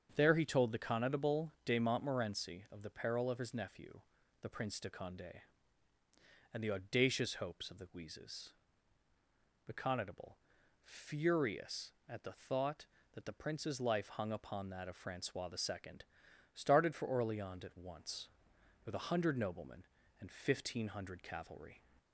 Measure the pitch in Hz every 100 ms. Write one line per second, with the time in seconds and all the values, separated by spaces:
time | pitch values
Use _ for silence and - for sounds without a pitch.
0 | _ - 147 160 156 139 120 113 - 113
1 | 123 143 147 147 160 _ - 120 117 120
2 | 143 131 107 98 - 87 104 104 101 -
3 | 117 120 123 120 120 117 95 - - -
4 | _ _ _ _ - - 107 - 98 -
5 | 92 90 87 - - _ _ _ _ _
6 | _ - - - - 117 110 98 95 123
7 | 131 - 120 - 92 - - 90 90 90
8 | 80 - - - - - _ _ _ _
9 | _ _ _ _ _ _ - - 135 127
10 | 95 - - - _ _ _ _ - -
11 | - 147 165 170 127 82 - - - _
12 | - 117 - - - 131 139 156 - _
13 | _ - - - 151 156 160 127 123 107
14 | - - 107 107 - 101 98 92 92 90
15 | 98 90 - 92 90 90 - 90 82 87
16 | - - - - _ - - 143 165 -
17 | - 127 113 107 95 92 92 90 87 78
18 | - - - - - _ - - - 101
19 | - 175 170 131 101 87 69 62 - _
20 | - _ 120 - - 131 - 120 107 98
21 | 92 90 - 85 82 - 78 - - -
22 | _